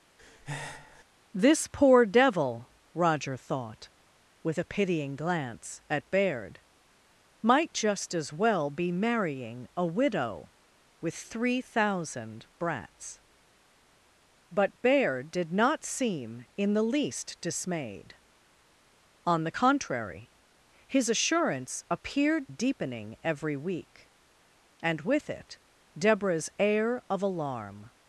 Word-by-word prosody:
"This 285 +10 +6
poor 255 -4 +8
devil," 160 - +4 0.2
Roger 155 -5 +1
thought, 125 -4 -8 0.5
with 160 +1 -2
a 175 - -4
pitying 165 -9 -1
glance 150 -7 -5
at 150 -1 -2
Baird, 190 0 0 0.8
"might 265 +7 +5
just 205 -4 0
as 155 -5 -3
well 180 -4 +2
be 175 +5 -3
marrying 155 - -2
a 180 - -1
widow 250 - -1 0.5
with 165 -1 -4
three 245 +2 -2
thousand 165 - -2
brats." 170 -1 -6 1.3
But 200 -2 +1
Baird 165 - +3
did 180 -2 -3
not 245 +9 +3
seem 125 - -4
in 200 +1 +1
the 215 +1 +3
least 265 +3 -2
dismayed. 165 - -5 1.1
On 170 -2 +2
the 165 - -5
contrary, 265 +2 0 0.5
his 265 -3 +2
assurance 230 - +1
appeared 285 - 0
deepening 120 - -4
every 155 -2 -2
week, 165 +4 -8 0.7
and 165 -1 0
with 275 - 0
it - - -12 0.4
Deborah's 200 -7 +2
air 215 +5 +2
of 195 0 -2
alarm. 125 - -5
180 Hz, 105 wpm, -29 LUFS, 145-230 Hz, 1.3 s, poor